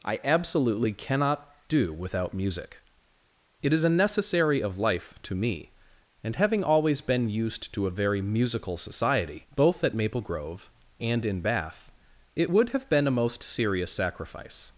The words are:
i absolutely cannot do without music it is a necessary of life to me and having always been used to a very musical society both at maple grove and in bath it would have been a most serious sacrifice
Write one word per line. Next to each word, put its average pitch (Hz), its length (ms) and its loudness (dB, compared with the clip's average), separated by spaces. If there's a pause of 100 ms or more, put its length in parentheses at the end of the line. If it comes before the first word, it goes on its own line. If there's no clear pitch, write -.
i 107 200 -4
absolutely 127 680 2
cannot - 720 -2
do 107 260 2
without 87 400 -4
music 95 480 -4 (800)
it 143 120 2
is 160 100 2
a 165 60 4
necessary 170 720 2
of 95 180 -4
life 98 340 0 (100)
to - 120 -6
me 95 400 -4 (480)
and 110 120 -4
having 208 280 2
always 156 380 2
been 123 280 0
used 110 460 -4
to 101 100 0
a 90 120 -2
very 101 220 2
musical 107 580 0
society 95 680 -2 (100)
both 160 280 4
at 113 180 0
maple 107 200 0
grove 82 500 -8 (280)
and 117 240 0
in 98 180 0
bath 90 500 -4 (440)
it - 140 0
would 220 220 4
have 262 200 -4
been 143 200 4
a 123 100 2
most 120 240 0
serious 95 480 0
sacrifice - 760 -6 (120)